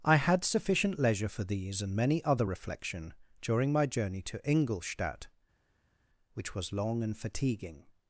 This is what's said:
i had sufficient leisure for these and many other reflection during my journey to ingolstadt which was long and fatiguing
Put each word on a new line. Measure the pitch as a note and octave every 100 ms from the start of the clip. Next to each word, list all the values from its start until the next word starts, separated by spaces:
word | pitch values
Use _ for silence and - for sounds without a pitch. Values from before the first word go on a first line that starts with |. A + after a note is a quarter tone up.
i | -
had | D#3 E3+ F#3
sufficient | - - - F#3+ G3+ F3
leisure | B2 G2+ G#2+
for | -
these | F#2 G2+ F#2 G2
and | G2+
many | G2 B2+ D#3+
other | - C3
reflection | G2+ F2+ - E2+ - F2 D#2+ - - -
during | - A2+ C#3
my | D3
journey | D3 A#2+ G2+ F#2+
to | - G#2+ -
ingolstadt | D#3 C3 F#2+ - - F2 A#1+ - _ _ _ _ _ _ _ _ _ _
which | - -
was | G2+ F2+
long | G2+ G#2+ A#2
and | A2 G#2+
fatiguing | A2 - C3+ G#2+ F2 D2 - _